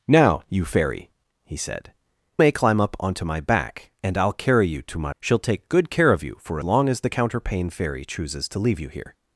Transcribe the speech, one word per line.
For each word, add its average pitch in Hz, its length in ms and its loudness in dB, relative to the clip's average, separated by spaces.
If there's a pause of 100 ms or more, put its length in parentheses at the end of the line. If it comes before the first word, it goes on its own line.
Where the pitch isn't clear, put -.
"Now, 127 420 6
you 92 160 0
Fairy," 65 460 -2 (320)
he - 120 -12
said, - 380 -10 (440)
"may 151 140 6
climb 107 300 2
up 104 200 0
onto 92 240 -4
my 78 160 -4
back, 73 500 -2 (120)
and 95 140 -2
I'll 92 160 0
carry 117 360 2
you 71 140 -6
to - 160 -10
my; 73 200 -4
she'll 117 200 0
take - 300 -4
good 170 200 2
care 156 220 4
of 82 120 2
you 57 160 -10
for 78 240 -6
long 123 240 2
as 127 120 -2
the 123 100 -2
Counterpane 113 640 -2
Fairy 69 340 -6
chooses 71 460 -6
to 98 100 -6
leave 104 200 0
you 73 80 -10
here." - 280 -14 (200)